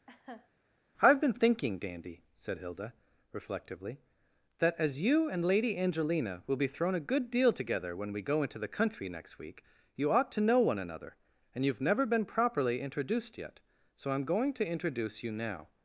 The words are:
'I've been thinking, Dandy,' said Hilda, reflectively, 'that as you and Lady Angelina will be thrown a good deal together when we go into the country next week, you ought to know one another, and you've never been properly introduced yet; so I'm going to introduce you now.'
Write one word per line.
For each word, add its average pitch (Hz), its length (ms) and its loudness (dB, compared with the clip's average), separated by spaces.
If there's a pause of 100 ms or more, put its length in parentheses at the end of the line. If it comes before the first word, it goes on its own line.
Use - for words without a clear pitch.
(1000)
'I've 269 180 10
been 269 140 4
thinking, 151 440 2
Dandy,' 85 440 -8 (140)
said 95 220 -6
Hilda, 90 360 -8 (380)
reflectively, 98 680 -8 (600)
'that 165 200 2
as 147 240 0
you 302 260 4
and 180 160 -2
Lady 202 340 2
Angelina 160 680 0
will 135 100 0
be 139 120 2
thrown 180 260 0
a 160 120 -4
good 247 240 0
deal 247 220 4
together 95 420 -4
when 104 200 -6
we 104 80 -4
go 147 200 0
into 131 160 -6
the 104 100 -4
country 107 420 -2
next 85 280 -12
week, - 240 -12 (320)
you 143 160 0
ought 240 220 2
to - 80 -2
know 226 200 4
one 139 180 2
another, 85 380 -8 (380)
and 131 120 0
you've 131 160 0
never 208 240 2
been 220 180 0
properly 131 560 0
introduced 139 560 -4
yet; 80 240 -10 (340)
so - 160 -6
I'm 135 140 0
going 220 300 0
to 226 120 -2
introduce 151 560 -4
you 117 100 -4
now.' 107 360 -6 (160)